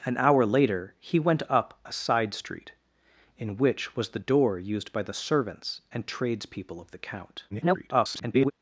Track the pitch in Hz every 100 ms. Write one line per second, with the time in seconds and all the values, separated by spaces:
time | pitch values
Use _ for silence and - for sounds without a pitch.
0 | - 120 135 139 110 127 131 92 92 _
1 | - 170 156 160 - 131 - - - -
2 | - 117 107 - - - - - _ _
3 | _ _ _ _ 110 101 135 - - -
4 | 110 110 - 139 123 92 95 104 - 110
5 | 101 - - 151 107 - - - _ 120
6 | - - 123 110 - - 92 85 85 -
7 | - 101 - - - 104 170 185 - 131
8 | 107 - 120 127 135 _